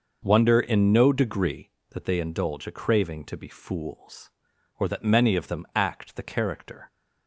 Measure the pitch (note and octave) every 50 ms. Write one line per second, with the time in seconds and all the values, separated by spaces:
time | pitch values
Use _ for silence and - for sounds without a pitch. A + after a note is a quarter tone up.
0 | _ _ _ _ - G2+ G#2 A2 A2+ A#2 A#2 A#2+ A#2+ - A2+ G#2 G2+ G2+ G#2 A#2
1 | B2 C#3+ C#3 B2+ C3+ A2 - G2 F#2+ D#2 C#2 D2 - _ _ _ _ _ - F#2
2 | - - F#2 F2 E2 E2 E2 G2+ F#2 E2 D2 D2 - - - - - - A2+ G#2+
3 | F#2+ E2 D#2+ D#2 D2+ - - D#2+ - - - - - - F#2+ E2+ D#2 D2+ - _
4 | - - - - - _ _ _ _ _ _ _ _ _ _ _ G2+ F2 G2 -
5 | - G#2+ A2 A#2 B2 A#2 F#2+ F#2 - - F2 D#2+ F2 _ _ A2 G2+ - - _
6 | - - - - - - - A#2+ A2 G2 D#2+ - - - - - - _ _ _
7 | _ _ _ _ _